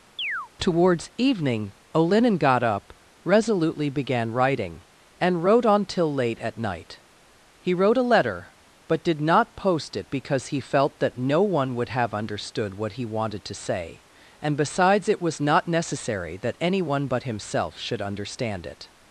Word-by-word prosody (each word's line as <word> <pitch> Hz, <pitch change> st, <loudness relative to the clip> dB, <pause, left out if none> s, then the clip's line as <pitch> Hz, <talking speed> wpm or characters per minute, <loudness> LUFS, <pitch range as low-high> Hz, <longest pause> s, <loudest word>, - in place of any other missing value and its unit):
Towards 175 Hz, -2 st, +3 dB
evening 140 Hz, -, 0 dB, 0.2 s
Olenin 200 Hz, +7 st, +5 dB
got 130 Hz, -6 st, +4 dB
up, 100 Hz, -3 st, -1 dB, 0.3 s
resolutely 175 Hz, -7 st, +2 dB
began 125 Hz, -5 st, -2 dB
writing, 125 Hz, -, 0 dB, 0.3 s
and 175 Hz, 0 st, +1 dB
wrote 225 Hz, +6 st, +6 dB
on 205 Hz, -2 st, +5 dB
till 165 Hz, -5 st, 0 dB
late 120 Hz, -4 st, -1 dB
at -, -, -7 dB
night. -, -, -7 dB, 0.6 s
He 180 Hz, -, -1 dB
wrote 195 Hz, +6 st, +4 dB
a 245 Hz, -2 st, +2 dB
letter, -, -, +3 dB, 0.4 s
but 160 Hz, -2 st, 0 dB
did 160 Hz, -3 st, 0 dB
not 175 Hz, +9 st, +4 dB
post 180 Hz, -8 st, -1 dB
it -, -, -8 dB
because 135 Hz, -1 st, -3 dB
he 140 Hz, -3 st, -3 dB
felt 140 Hz, +3 st, +1 dB
that -, -, -1 dB
no 140 Hz, +7 st, +2 dB
one 145 Hz, -11 st, +1 dB
would 120 Hz, -2 st, -3 dB
have 120 Hz, -1 st, -1 dB
understood 105 Hz, -1 st, -5 dB
what 110 Hz, +1 st, -6 dB
he 120 Hz, +3 st, -7 dB
wanted 110 Hz, -3 st, -5 dB
to -, -, -9 dB
say, -, -, -7 dB, 0.4 s
and 150 Hz, -1 st, -1 dB
besides 185 Hz, +8 st, +3 dB
it 210 Hz, -, +1 dB
was 160 Hz, -4 st, -2 dB
not 155 Hz, +5 st, +3 dB
necessary 150 Hz, -, -3 dB
that 115 Hz, +2 st, -4 dB
anyone 165 Hz, -6 st, 0 dB
but 125 Hz, -2 st, -3 dB
himself 110 Hz, -6 st, -4 dB
should 120 Hz, -3 st, -5 dB
understand 100 Hz, -1 st, -6 dB
it. -, -, -14 dB
145 Hz, 160 wpm, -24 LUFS, 115-180 Hz, 0.6 s, wrote